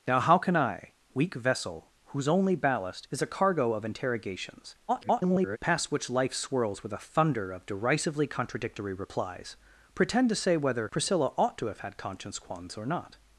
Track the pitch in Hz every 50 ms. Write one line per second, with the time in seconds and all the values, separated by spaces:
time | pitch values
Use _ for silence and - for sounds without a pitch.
0 | _ - 127 131 110 156 170 180 - 185 180 160 135 110 90 - - - _ _
1 | _ _ _ 123 151 190 - 123 113 127 123 - - 101 82 80 - _ _ _
2 | _ - - 143 131 147 165 190 196 190 185 143 - 139 127 110 92 92 - -
3 | - _ - 127 156 - - - 190 196 185 156 123 117 110 107 107 110 107 -
4 | - 127 120 110 - 104 92 - - - - - - - - _ _ - 254 254
5 | - - 220 240 185 180 185 185 185 190 208 - - 170 170 151 - - 151 139
6 | - - 120 127 131 127 - - - - 135 127 117 104 98 - - 107 104 95
7 | - - - 156 156 160 131 113 98 92 95 90 - - 104 95 107 123 147 151
8 | - 175 143 147 147 - - - 123 - - 113 - 110 - - 101 101 95 92
9 | 95 - - 123 104 92 90 - - - - - _ - - - _ _ _ -
10 | 190 - - 240 262 233 208 - - 196 170 160 143 135 120 120 110 104 - 160
11 | - - 202 170 139 127 - - 202 240 - - 127 110 92 - - 101 95 -
12 | - 101 95 - - 104 95 - - - 98 87 90 87 - 107 107 127 170 151
13 | - - - _ _ _ _